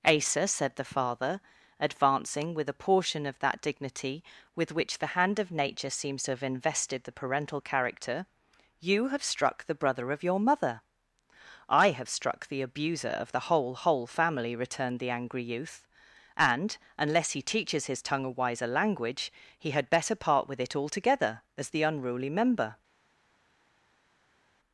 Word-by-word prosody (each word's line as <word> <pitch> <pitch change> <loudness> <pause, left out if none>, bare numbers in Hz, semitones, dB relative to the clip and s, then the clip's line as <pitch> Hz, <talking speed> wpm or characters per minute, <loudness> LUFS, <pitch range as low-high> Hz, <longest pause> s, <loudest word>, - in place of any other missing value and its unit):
"Asa," 160 +5 +5
said 140 -8 +1
the 135 - -6
father, 130 +7 -1 0.4
advancing 145 +2 +2
with 150 -2 -2
a 140 - -5
portion 185 -6 +3
of 135 -1 -6
that 140 - 0
dignity 140 +1 -5 0.3
with 165 -1 -1
which 165 +1 -1
the 155 - -3
hand 185 +3 +4
of 205 -4 -1
Nature 140 -3 -2
seems 135 -1 -3
to 135 - -1
have 130 +1 -5
invested 130 -1 -1
the 125 - -12
parental 140 +3 -3
character, 135 +6 -2 0.5
"you 200 +9 +3
have 285 +1 -2
struck - - +1
the 160 -3 -2
brother 130 -3 0
of 145 +3 -3
your 180 +2 +2
mother!" 285 +7 +2 0.9
"I - - +8
have - - -8
struck - - -3
the 135 -2 -4
abuser 150 +5 -3
of - - -5
the 125 +6 -2
whole 130 -6 +3
whole 135 -6 +2
family," 125 -7 +1
returned 125 0 -3
the 125 - -2
angry 120 +1 -4
youth; 120 +6 -8 0.5
"and, 200 - +4 0.2
unless 155 +2 +3
he 140 - -3
teaches 165 -4 0
his 130 -2 -3
tongue 135 -2 -1
a - - -3
wiser 125 -1 -1
language, 130 - 0 0.2
he 155 - -4
had 145 -4 0
better 165 +7 +4
part 145 -8 +3
with 135 -2 -5
it 125 +3 -3
altogether, 150 - +1 0.2
as 140 - -6
the 155 -1 +1
unruly 135 -4 -1
member. 210 - +1
140 Hz, 160 wpm, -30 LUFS, 130-165 Hz, 0.9 s, I